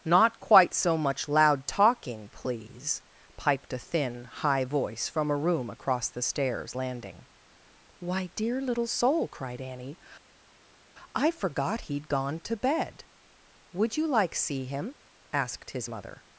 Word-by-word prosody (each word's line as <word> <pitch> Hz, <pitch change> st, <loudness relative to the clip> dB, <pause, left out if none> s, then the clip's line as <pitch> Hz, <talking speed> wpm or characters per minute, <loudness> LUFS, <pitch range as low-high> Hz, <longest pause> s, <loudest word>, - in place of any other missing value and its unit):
"Not 185 Hz, +8 st, +5 dB
quite 190 Hz, -5 st, +8 dB
so 170 Hz, -3 st, +3 dB
much 140 Hz, -2 st, -1 dB
loud 150 Hz, -2 st, +5 dB
talking, 135 Hz, -, +2 dB
please," 125 Hz, +4 st, -5 dB, 0.3 s
piped 140 Hz, -2 st, 0 dB
a 125 Hz, -, -3 dB
thin, 125 Hz, -3 st, -3 dB
high 135 Hz, +2 st, 0 dB
voice 125 Hz, -5 st, -1 dB
from 155 Hz, -2 st, -1 dB
a 145 Hz, -, +2 dB
room 150 Hz, -5 st, 0 dB
across 125 Hz, -1 st, -2 dB
the 125 Hz, -, -5 dB
stairs 130 Hz, -1 st, -1 dB
landing. 125 Hz, -8 st, -7 dB, 0.7 s
"Why, 185 Hz, +1 st, -3 dB
dear 235 Hz, +4 st, -1 dB
little 240 Hz, -3 st, -1 dB
soul!" 255 Hz, +7 st, +2 dB
cried 125 Hz, -2 st, -9 dB
Annie. 130 Hz, +4 st, -10 dB, 1.2 s
"I 310 Hz, -, +3 dB
forgot 190 Hz, -, -2 dB
he'd 145 Hz, +1 st, -6 dB
gone 140 Hz, +2 st, -1 dB
to 230 Hz, -, -3 dB
bed." 265 Hz, +9 st, -1 dB, 0.7 s
"Would 220 Hz, -, 0 dB
you 315 Hz, +1 st, +1 dB
like 220 Hz, -, +2 dB
see 135 Hz, -3 st, -1 dB
him?" 140 Hz, -, -6 dB, 0.4 s
asked -, -, -2 dB
his -, -, -5 dB
mother. -, -, -11 dB
145 Hz, 145 wpm, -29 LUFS, 130-200 Hz, 1.2 s, quite